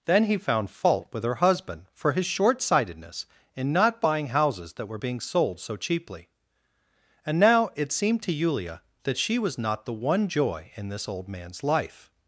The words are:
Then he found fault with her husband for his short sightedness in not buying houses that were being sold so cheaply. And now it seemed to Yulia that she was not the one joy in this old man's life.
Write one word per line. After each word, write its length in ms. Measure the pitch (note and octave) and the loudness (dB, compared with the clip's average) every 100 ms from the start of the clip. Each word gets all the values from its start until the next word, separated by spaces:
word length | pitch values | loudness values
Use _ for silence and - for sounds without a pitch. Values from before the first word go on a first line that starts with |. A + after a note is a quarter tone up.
Then 200 | - F#3+ | 4 4
he 120 | G#3+ G3+ | 4 2
found 320 | - A2+ G2+ | 2 0 0
fault 380 | - F3+ G#2 - | 0 2 2 -2
with 100 | A#2 | -4
her 120 | A2+ | -2
husband 500 | B2 F3+ F3+ - E2 F#2 | 2 2 2 -4 -12 -14
for 200 | _ D3+ | _ 0
his 120 | C#3 | 0
short 360 | F3+ - G3+ B3+ | -2 2 2 2
sightedness 640 | - D#3 G#2 E2 D#2+ - - _ _ | 2 2 2 -8 -12 -14 -14 _ _
in 160 | - C3+ | -4 0
not 300 | D#3+ A3+ A3+ | 4 2 2
buying 260 | D#3+ D#3 C#3 | 0 0 0
houses 460 | C3 D3+ G2 E2+ | 2 2 0 -10
that 140 | - G#2 | -10 -8
were 100 | |
being 260 | G#2+ B2 B2 | -4 -4 -6
sold 380 | - F3+ B2+ F2+ | -2 0 0 -2
so 180 | - G#2+ | -8 -8
cheaply. 520 | - E3+ E3+ F2 - _ _ _ _ _ _ _ _ _ - | -2 -4 -4 -16 -16 _ _ _ _ _ _ _ _ _ -2
And 120 | D#3 | 4
now 320 | G#3 A#3 A3+ | 6 6 2
it 160 | - C#3+ | -2 -4
seemed 320 | - G#3 A3+ | 0 0 0
to 100 | - | -2
Yulia 500 | D3+ E3 C3 E2+ E2+ _ _ | 0 0 0 -4 -10 _ _
that 140 | - B2 | -4 -2
she 220 | - A#3+ | -2 0
was 200 | G#3 B2 | -2 -2
not 260 | A2+ G#2+ | -2 -2
the 80 | - | -4
one 360 | A2+ B2 F#3+ G3+ | -4 0 0 2
joy 420 | D3 B2+ D#2+ D2+ - | 2 0 -2 -10 -10
in 120 | G2+ | -8
this 200 | G2+ - | -6 -6
old 200 | F#2+ F#2 | -8 -8
man's 340 | F#2 F2 F2 | -10 -10 -6
life. 480 | C#3 D#3 - - - _ | 0 0 -2 -12 -20 _